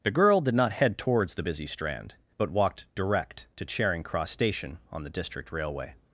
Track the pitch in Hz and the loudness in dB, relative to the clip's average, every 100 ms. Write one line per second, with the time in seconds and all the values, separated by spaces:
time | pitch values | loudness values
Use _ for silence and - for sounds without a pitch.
0 | 107 127 202 202 135 120 123 - 131 101 | 2 4 6 6 4 4 2 4 2 2
1 | - 120 98 - 85 78 73 - 78 64 | 0 2 2 -2 -4 -4 -6 -6 -6 -6
2 | 52 - _ - 98 98 98 - - - | -10 -18 _ -4 0 2 2 0 -12 -4
3 | 95 101 - - - - 82 - 104 85 | 0 0 -2 -14 -20 -12 -8 -2 0 -2
4 | 80 85 80 - 113 95 71 76 _ 80 | -4 -4 -2 0 0 0 -8 -14 _ -10
5 | 73 90 85 69 - 82 76 71 65 - | -6 -6 -6 -10 -8 -6 -4 -6 -10 -16
6 | _ | _